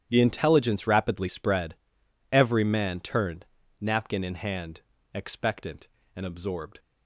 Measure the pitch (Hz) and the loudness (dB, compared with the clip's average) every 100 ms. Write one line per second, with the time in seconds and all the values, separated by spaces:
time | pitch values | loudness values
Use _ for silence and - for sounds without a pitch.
0 | _ 120 123 - 151 160 120 104 - 107 | _ 4 4 2 4 4 4 -2 2 2
1 | - 95 92 - 107 95 82 - _ _ | 2 -4 -4 -4 -2 -2 -4 -14 _ _
2 | _ _ _ 135 123 117 107 107 101 90 | _ _ _ 4 4 4 2 2 0 -4
3 | - 120 95 85 - _ _ _ 107 110 | -2 0 0 -4 -16 _ _ _ -2 -2
4 | - 101 90 87 107 95 82 80 _ _ | -2 -4 -4 -6 -6 -6 -8 -14 _ _
5 | _ 104 - - 113 - 90 76 - _ | _ -10 -10 -4 -4 -2 -10 -12 -20 _
6 | _ - 92 85 95 90 76 - _ _ | _ -10 -8 -6 -6 -6 -8 -16 _ _